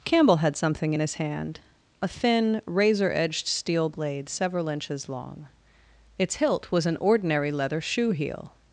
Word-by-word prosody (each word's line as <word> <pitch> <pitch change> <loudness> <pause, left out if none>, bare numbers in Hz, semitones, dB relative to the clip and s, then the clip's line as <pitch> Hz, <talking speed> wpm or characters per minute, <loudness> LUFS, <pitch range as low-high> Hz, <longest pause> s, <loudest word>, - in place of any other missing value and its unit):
Campbell 320 - +6
had 155 -2 +1
something 155 -1 0
in 155 0 0
his 155 - -1
hand, 150 - -5 0.4
a 195 - 0
thin, 225 +1 +2
razor 200 0 +3
edged 160 0 -1
steel 165 -2 0
blade 145 -2 -6
several 180 -4 -2
inches 145 -2 -6
long. 140 +3 -11 0.7
Its 185 -1 0
hilt 300 -1 0
was 175 -2 +2
an 165 -2 0
ordinary 170 -9 +2
leather 145 +2 -2
shoe 235 +7 0
heel. 155 -7 -5
160 Hz, 160 wpm, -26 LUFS, 150-195 Hz, 0.7 s, Campbell